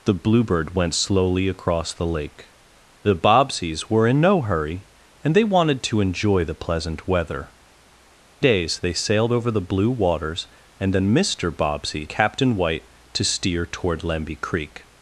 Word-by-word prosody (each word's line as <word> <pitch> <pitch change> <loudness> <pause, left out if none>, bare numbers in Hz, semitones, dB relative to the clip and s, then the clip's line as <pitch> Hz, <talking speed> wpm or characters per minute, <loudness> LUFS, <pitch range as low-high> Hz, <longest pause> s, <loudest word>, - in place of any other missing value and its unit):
The 110 - +4
Bluebird 95 -5 +1
went 85 -4 0
slowly 95 0 +2
across 85 -3 -2
the 85 - -4
lake. 75 -3 -7 0.5
The 105 -1 +3
Bobbseys 80 0 +2
were 110 0 +4
in 130 +5 +4
no 185 +3 +5
hurry, 85 - -4 0.4
and 150 +2 +1
they 210 - +7
wanted 170 - +2
to 110 -2 +1
enjoy 95 0 +1
the - - -7
pleasant 80 -2 -5
weather. - - -2 0.9
Days 85 -4 +2
they 90 - -2
sailed 110 +6 +1
over 120 0 0
the 105 -2 -1
blue 95 +5 0
waters, 85 -6 -2 0.3
and 95 0 0
then 95 +2 +2
Mister 120 - +1
Bobbsey 75 +1 -3
Captain 115 +3 +1
White 80 -4 -2 0.3
to - - 0
steer 85 -2 0
toward 85 -3 -4
Lemby 80 -2 -4
Creek. 75 0 -6
95 Hz, 155 wpm, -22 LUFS, 80-110 Hz, 0.9 s, they